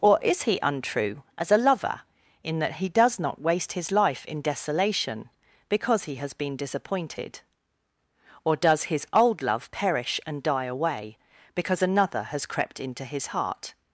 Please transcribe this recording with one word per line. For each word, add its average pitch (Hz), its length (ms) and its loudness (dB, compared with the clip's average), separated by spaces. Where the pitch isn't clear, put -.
Or 208 200 6
is - 220 0
he 208 180 0
untrue 131 600 -2
as 170 140 -2
a 208 60 8
lover 247 440 0
in 160 160 -2
that 156 160 0
he 185 140 -2
does 226 300 4
not 156 200 -2
waste 165 340 0
his 175 180 -4
life 196 340 2
in 151 160 -6
desolation, 147 880 -2
because 214 340 2
he 147 120 -8
has 139 180 -8
been 143 240 -6
disappointed? - 840 -6
Or 160 120 2
does 156 280 4
his - 300 -2
old 220 300 4
love 117 280 0
perish 156 560 -2
and 147 160 -6
die 135 220 0
away, 127 540 -4
because 180 280 0
another 185 420 2
has 143 220 -6
crept - 340 -4
into 131 240 -8
his 135 240 -6
heart? - 460 -4